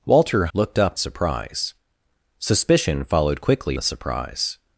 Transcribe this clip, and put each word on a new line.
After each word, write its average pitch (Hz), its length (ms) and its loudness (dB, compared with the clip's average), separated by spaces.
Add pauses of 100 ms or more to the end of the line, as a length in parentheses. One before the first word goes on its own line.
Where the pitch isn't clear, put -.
Walter 120 480 4
Looked 104 280 0
up 98 180 2
surprise. - 760 -6 (640)
Suspicion 92 680 0
followed 73 340 0
quickly 73 380 -2
the 67 60 -6
surprise. - 760 -6 (200)